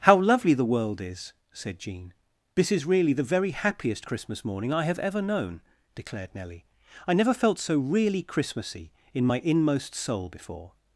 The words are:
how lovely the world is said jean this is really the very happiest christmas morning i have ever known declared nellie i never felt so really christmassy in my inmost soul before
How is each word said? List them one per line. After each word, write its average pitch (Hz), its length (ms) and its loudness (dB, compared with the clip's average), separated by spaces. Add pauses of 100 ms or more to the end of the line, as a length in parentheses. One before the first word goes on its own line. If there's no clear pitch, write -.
how 196 180 10
lovely 196 360 4
the 127 100 2
world 113 340 0
is 92 340 -10 (180)
said 95 260 -10
jean 90 340 -12 (440)
this 180 160 4
is 156 160 0
really 175 260 4
the 123 160 0
very 185 220 2
happiest - 560 -2
christmas - 400 -8
morning 107 280 -4
i 160 120 0
have 175 140 -2
ever 196 220 -4
known 147 400 -4 (320)
declared 101 400 -10
nellie 87 320 -12 (400)
i 180 80 0
never 220 200 4
felt 220 260 2
so 160 180 0
really 190 460 0
christmassy - 680 -6 (200)
in 123 140 2
my 123 140 2
inmost 156 560 2
soul 95 340 -4
before 82 440 -14 (220)